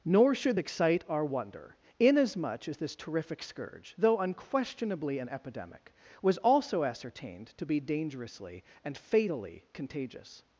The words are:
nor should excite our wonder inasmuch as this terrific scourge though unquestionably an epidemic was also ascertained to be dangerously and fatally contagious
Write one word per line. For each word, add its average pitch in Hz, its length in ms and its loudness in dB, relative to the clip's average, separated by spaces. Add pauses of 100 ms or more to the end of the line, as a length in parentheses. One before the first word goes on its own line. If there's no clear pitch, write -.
nor 214 300 6
should 240 240 2
excite 170 520 2
our 151 160 0
wonder 104 520 -6 (220)
inasmuch 214 680 4
as 147 80 -6
this 151 180 -6
terrific 160 460 -6
scourge - 560 -14
though 220 220 4
unquestionably 185 1000 -2
an 123 100 -6
epidemic 120 640 -12 (280)
was 190 180 4
also 240 440 4
ascertained 117 640 -6 (100)
to 175 80 -6
be 143 140 0
dangerously 127 840 -6 (220)
and 143 120 -8
fatally 139 760 -2
contagious - 680 -10 (160)